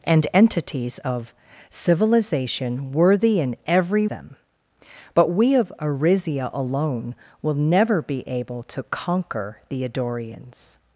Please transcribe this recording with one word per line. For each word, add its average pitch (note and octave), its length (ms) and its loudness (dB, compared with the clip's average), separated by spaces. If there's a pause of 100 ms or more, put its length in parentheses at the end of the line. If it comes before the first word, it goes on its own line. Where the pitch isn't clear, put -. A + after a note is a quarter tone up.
and D#3+ 300 4
entities D#3+ 640 2
of B2 340 -6 (400)
Civilization C#3+ 1160 0
worthy F#3+ 480 4
in B2+ 160 0 (100)
every F#3 400 2
them. A2+ 320 -8 (760)
But E3+ 160 4
we A#3 240 2
of A#3 260 2
Arisia D3 720 0
alone B2+ 640 -4 (260)
will D3+ 120 -2
never F3 460 2
be C3+ 240 -6
able B2 440 -6
to - 160 -8
conquer B2 720 -4 (120)
the C3 140 -4
Eddorians. A#2+ 920 -8 (180)